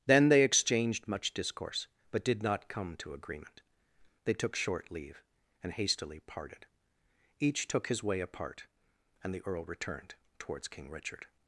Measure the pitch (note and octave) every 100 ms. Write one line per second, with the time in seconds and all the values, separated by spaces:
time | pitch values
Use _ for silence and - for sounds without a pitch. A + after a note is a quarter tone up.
0 | - C3+ D3 C#3+ C3+ - - A#2 A#2 A2
1 | - G2+ - - - - E2 - - _
2 | _ A2 B2+ A2 G#2+ G2+ - - F#2 E2
3 | E2 C#2+ - D2+ - - _ _ _ _
4 | - _ - G#2+ A2+ - - F2 - E2+
5 | C#2+ - _ _ _ _ F2+ E2+ G2+ -
6 | D#2 D2+ - - D#2 - - _ _ _
7 | _ _ _ _ D3 D3 - C3+ - A#2+
8 | G#2 F#2+ F2+ - D2+ - - _ _ _
9 | _ _ F#2+ F#2 - F2 E2 E2+ - D2+
10 | - - _ _ - C#2 - - C#2 D2+
11 | - - - _